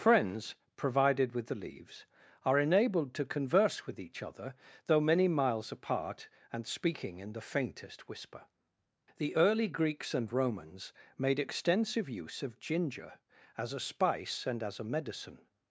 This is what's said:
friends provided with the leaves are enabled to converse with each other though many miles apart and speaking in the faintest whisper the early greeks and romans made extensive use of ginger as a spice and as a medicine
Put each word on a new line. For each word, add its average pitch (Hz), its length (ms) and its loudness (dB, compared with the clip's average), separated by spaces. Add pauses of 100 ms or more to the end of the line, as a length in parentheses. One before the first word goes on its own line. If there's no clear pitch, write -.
friends 113 540 4 (220)
provided 135 580 2
with 120 100 0
the 120 160 -6
leaves - 460 -14 (360)
are 135 140 4
enabled 170 560 4
to 139 200 -4
converse 160 520 2
with 107 140 -8
each - 240 -10
other 113 320 -10 (300)
though 156 220 4
many 180 200 6
miles 131 440 2
apart 98 560 -6 (240)
and 117 140 -4
speaking 117 540 -4
in 104 140 -8
the 110 140 -10
faintest - 640 -6
whisper - 360 -14 (720)
the 147 180 -4
early 214 320 4
greeks 156 480 -2
and 117 180 0
romans 95 580 -2 (280)
made 135 180 2
extensive 175 720 0
use 90 320 -8
of 123 160 -8
ginger 151 600 -4 (360)
as 113 180 -6
a 139 60 -6
spice - 680 -2
and 117 160 -2
as 101 160 -6
a 110 100 -6
medicine 123 560 -6 (240)